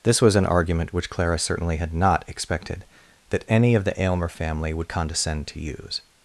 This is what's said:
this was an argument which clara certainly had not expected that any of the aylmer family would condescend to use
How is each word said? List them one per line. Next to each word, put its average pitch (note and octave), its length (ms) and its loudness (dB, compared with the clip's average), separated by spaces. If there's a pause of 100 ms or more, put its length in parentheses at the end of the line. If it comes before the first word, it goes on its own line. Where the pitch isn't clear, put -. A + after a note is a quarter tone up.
this A#2 180 4
was G#2+ 140 6
an F#2+ 120 6
argument E2+ 460 2
which G#2+ 180 -4
clara E2+ 260 0
certainly E2+ 400 -2
had D#2+ 160 -4
not F2 340 2
expected - 580 -8 (440)
that - 180 -4
any A#2 280 4
of G2 100 2
the F#2+ 180 -2
aylmer F2+ 260 0
family D#2+ 440 -4
would D#2+ 160 -6
condescend D#2 600 -4
to D#2 120 -14
use - 400 -8 (240)